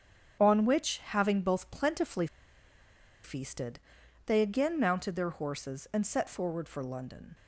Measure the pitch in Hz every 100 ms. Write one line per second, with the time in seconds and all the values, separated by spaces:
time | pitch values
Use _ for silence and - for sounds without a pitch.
0 | _ - - - 208 214 214 302 - -
1 | - 208 202 202 185 185 - - 285 320
2 | 339 - 165 - - - - - - -
3 | - - - 135 135 - 123 - - -
4 | - - - 220 214 214 294 330 190 185
5 | 202 175 175 - 147 139 - 135 - 208
6 | 202 269 - - 180 165 156 143 127 127
7 | 127 71 - 160